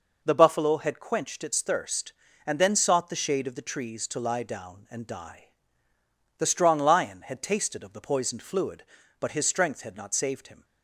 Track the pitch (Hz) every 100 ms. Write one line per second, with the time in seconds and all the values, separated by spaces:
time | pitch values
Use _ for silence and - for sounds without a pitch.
0 | _ _ 156 151 160 - 151 156 151 -
1 | - 226 143 - 156 - - 135 - -
2 | - _ _ _ - 151 190 208 - 175
3 | 175 165 - 139 131 127 - 151 117 113
4 | - 131 117 120 113 104 92 101 107 120
5 | 110 98 82 - _ _ _ _ _ _
6 | _ _ _ _ 160 - 170 156 143 165
7 | 104 92 - 127 - 208 - 107 98 104
8 | - 139 120 110 - 190 135 85 - -
9 | _ _ 123 156 139 - 175 123 113 101
10 | 101 - 139 135 - 85 _ _